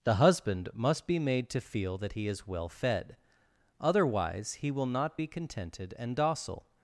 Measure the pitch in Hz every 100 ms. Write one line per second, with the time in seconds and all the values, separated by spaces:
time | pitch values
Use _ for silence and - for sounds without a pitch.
0 | - 104 160 175 107 92 92 110 123 156
1 | - 175 143 127 120 131 - 107 92 95
2 | 101 110 104 98 - 87 85 - 131 101
3 | - - _ _ _ _ _ _ 151 196
4 | 156 104 85 92 110 - 143 139 131 123
5 | 156 - 156 170 165 - 85 - 92 -
6 | 120 123 156 156 - 87 _ _